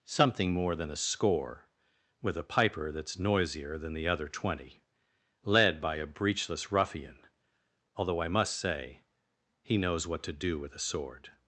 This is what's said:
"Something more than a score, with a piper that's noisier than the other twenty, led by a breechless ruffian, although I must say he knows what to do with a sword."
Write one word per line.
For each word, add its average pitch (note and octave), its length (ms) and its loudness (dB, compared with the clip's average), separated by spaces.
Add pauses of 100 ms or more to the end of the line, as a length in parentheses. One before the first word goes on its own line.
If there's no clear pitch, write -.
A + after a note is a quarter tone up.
"Something A2 480 4
more F2+ 240 2
than D#2+ 140 -4
a D2 60 -8
score, C#2+ 720 0 (540)
with F#2+ 160 -2
a E2+ 60 -6
piper E2 500 2
that's D#2 280 -8
noisier E2 580 0
than D#2+ 160 -6
the D#2+ 140 -4
other D#2 220 0
twenty, D2+ 520 -6 (640)
led G2 380 4
by D#2 160 -2
a D2+ 100 -6
breechless F#2+ 640 -2
ruffian, F2+ 480 0 (800)
although F2 240 0
I E2 80 -2
must G2 280 0
say D2 440 -6 (640)
he A2+ 140 0
knows F2 300 0
what E2 160 -4
to F2 100 -8
do D#2 260 -2
with C#2+ 160 -10
a - 40 -16
sword." C2+ 520 -8 (160)